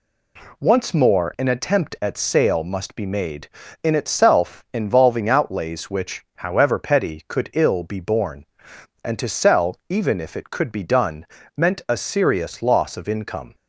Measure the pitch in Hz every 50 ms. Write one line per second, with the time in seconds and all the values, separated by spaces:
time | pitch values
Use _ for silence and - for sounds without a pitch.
0 | _ _ _ _ _ _ _ - - - - _ 135 160 233 262 - - - 156
1 | 135 117 101 92 87 85 - - 131 131 127 127 - - 196 196 160 - - -
2 | 104 101 - - - - - 156 127 104 90 82 80 87 95 95 - - - -
3 | 104 95 98 104 92 82 73 73 73 _ _ - - - - _ - 160 156 151
4 | - - - - 220 226 139 90 87 - - - _ _ - 117 107 101 101 127
5 | 131 127 117 120 104 107 123 143 - - 92 95 82 80 82 82 - - 98 98
6 | 90 - - - _ _ _ - - 90 90 107 139 139 117 92 - - 143 135
7 | 107 85 78 78 - _ - 135 113 - - 156 160 135 98 90 82 - 104 95
8 | 87 104 107 113 101 80 71 73 73 _ _ _ _ - - - - _ _ _
9 | - 120 113 - 127 113 - - - 202 165 98 87 90 - _ _ _ 175 214
10 | 196 143 107 90 80 78 - - - - - - 160 120 - 107 90 - 123 127
11 | 113 85 78 78 85 _ - - - - _ - 160 180 170 - - - 120 113
12 | - - - 202 190 151 113 90 82 78 - - 117 123 120 92 80 - - -
13 | 85 104 107 107 104 - - 82 65 58 - _ _